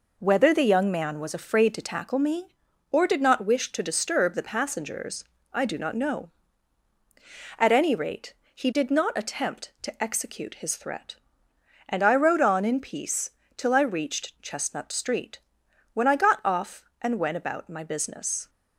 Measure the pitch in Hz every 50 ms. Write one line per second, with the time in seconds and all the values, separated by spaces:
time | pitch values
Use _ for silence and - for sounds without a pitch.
0 | _ _ _ _ 190 190 196 190 254 311 330 330 285 220 190 185 196 202 185 165
1 | 160 151 151 151 151 156 - 170 - - - 220 220 220 220 - - - - -
2 | - - - 269 285 302 311 349 370 _ _ _ _ _ _ _ _ _ - 294
3 | 359 359 370 285 269 262 254 - 202 196 233 254 - - - - 185 165 - -
4 | - - 339 320 185 269 - 175 - - - 220 277 285 - - 151 - - -
5 | - - - - - _ _ _ _ _ - 240 277 220 165 147 156 160 - 226
6 | 269 302 247 - - 170 _ _ _ _ _ _ _ _ _ _ _ _ _ _
7 | _ _ _ _ _ - - - - - - - 226 220 226 254 349 339 240 165
8 | 151 - - - - - _ _ _ _ _ - - 254 226 285 269 254 277 311
9 | 339 427 466 - 220 - - - 277 175 - - - - _ _ - - - _
10 | 214 220 - - - - - - - - - - - 156 - - - - - -
11 | _ - - _ _ _ _ _ _ _ _ _ _ _ _ _ _ - - 185
12 | 196 208 247 269 294 320 339 311 285 214 190 185 202 226 247 269 262 - - 147
13 | - - - - - - _ _ _ _ _ - - 247 254 269 294 254 190 160
14 | 156 143 - - - - _ _ - - - 143 - - - 147 - _ - -
15 | - - 247 175 - - - - _ _ _ _ _ _ _ _ _ _ _ 220
16 | 240 269 285 277 381 415 - - - 202 185 175 - - - - _ _ _ _
17 | - 240 240 202 165 151 160 170 - 139 - - - - 165 160 160 160 156 151
18 | - - - - - - - - - _ _ _ _ _ _